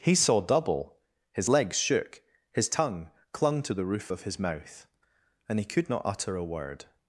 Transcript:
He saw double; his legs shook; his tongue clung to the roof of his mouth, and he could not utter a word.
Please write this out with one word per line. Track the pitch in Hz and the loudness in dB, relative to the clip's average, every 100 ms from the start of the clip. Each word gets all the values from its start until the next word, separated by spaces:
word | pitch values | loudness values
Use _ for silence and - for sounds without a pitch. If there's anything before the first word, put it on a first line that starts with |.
He | - | 4
saw | 175 - 110 | 4 6 4
double; | 90 143 156 71 - _ _ _ _ | 4 2 2 -2 -4 _ _ _ _
his | - | -4
legs | 98 143 101 - | 2 2 2 -2
shook; | - 127 - - _ _ _ | 0 0 0 -16 _ _ _
his | - 110 | -4 -2
tongue | - 151 87 80 _ _ | 0 -2 -4 -12 _ _
clung | - 151 147 | 0 0 0
to | 139 | -2
the | 98 | -2
roof | 92 104 - | -2 -4 -4
of | 90 | -6
his | 104 95 | -6 -4
mouth, | 92 78 - - - _ _ _ _ _ - | -4 -4 -10 -20 -20 _ _ _ _ _ -4
and | 107 | -4
he | |
could | 101 - 170 | 0 -2 0
not | 123 | -2
utter | - 98 - | -2 -4 -6
a | 92 | -4
word. | 85 82 71 71 - _ | -4 -6 -8 -12 -16 _